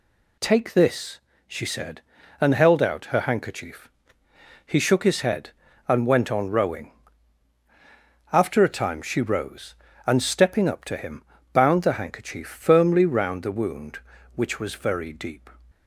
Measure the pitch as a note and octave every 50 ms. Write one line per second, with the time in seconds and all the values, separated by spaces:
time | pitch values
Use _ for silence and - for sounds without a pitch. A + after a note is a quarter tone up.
0 | _ _ _ _ _ _ _ _ - - A3 A#3 A3+ - - F3+ E3+ B2 - -
1 | - - - - _ _ _ _ _ _ - - B2 - - - E2 E2 E2 -
2 | _ _ _ _ - - - _ D3+ C#3+ C3+ A2+ D#3 E3 E3+ D3 C#3 F#2+ D#2+ D2+
3 | - - - A2+ - - B2 G#2+ - - - - F2 E2+ - - - _ _ _
4 | _ _ _ _ _ _ _ _ - - - _ _ - - D3 - - G3 F#3
5 | - G3 - - - B2 F#2 D2 - - _ _ _ _ _ _ _ - B2+ B2
6 | A#2+ A#2 C3+ C3 A2+ - A2+ G#2 G2+ F#2+ G2+ A2+ G2+ F2+ D#2+ D#2 - - _ _
7 | _ _ _ _ _ _ _ _ _ _ _ _ _ _ _ _ _ - - _
8 | _ _ _ _ _ _ - E3 F#3 - - A3+ G3 D#3 - - A#2+ F2+ E2 D#2
9 | E2+ - - D3 B2 G#2 G#2 F2 C#2+ C2+ - - - - - _ _ _ _ _
10 | _ - B2+ B2+ B2 - - - F#3 F3+ - A3 G3 D#3 F2+ - - - G2+ -
11 | - E2 D2+ C#2 _ _ _ _ _ _ _ C3 B2+ C#3+ E3+ F3+ F3 E3+ C3 -
12 | G2 E2 - - - - - E2 D#2+ - - - - - D#3+ E3 E3+ F3 E3+ F3+
13 | F#3 F3 C3 A2 G2 F2+ F#2 - - G#2+ G2 A2 A2 F2+ C#2 C#2+ D2+ D2+ - -
14 | _ _ - - - - _ - A#2+ - - - A2+ G2+ - - - A2+ F#2+ F2
15 | E2 E2 D#2 D2+ - E2+ D2+ - _ - - - _ _ _ _ _